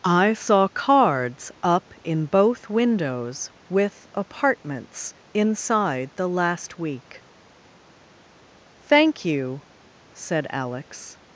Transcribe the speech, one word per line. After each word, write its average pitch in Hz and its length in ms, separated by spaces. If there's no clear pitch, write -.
I 185 300
saw 196 340
cards 147 840
up 180 320
in 160 220
both 202 440
windows 160 800
with 196 460
'apartments' - 960
inside 208 840
the 185 120
last 175 520
week." 147 440
"Thank 302 440
you," 139 380
said - 380
Alex. 127 680